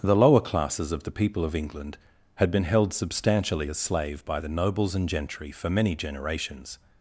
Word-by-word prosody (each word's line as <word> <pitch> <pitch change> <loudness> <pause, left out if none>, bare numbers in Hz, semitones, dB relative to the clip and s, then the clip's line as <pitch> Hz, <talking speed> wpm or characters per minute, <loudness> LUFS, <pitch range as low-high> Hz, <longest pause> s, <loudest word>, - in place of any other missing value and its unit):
The 100 +1 +5
lower 125 +3 +9
classes - - -2
of - - -4
the - - -7
people 105 -5 -1
of 80 - -5
England 75 -2 -7 0.4
had 95 -4 +3
been 100 +2 +2
held 105 0 +3
substantially 85 -3 0
as 75 +1 -6
slave 75 -5 -2
by - - -3
the - - -6
nobles 95 +5 -1
and 90 -3 -1
gentry 75 0 -5
for 85 - -6
many 105 -2 +2
generations. 75 +1 -6
85 Hz, 190 wpm, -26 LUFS, 75-100 Hz, 0.4 s, lower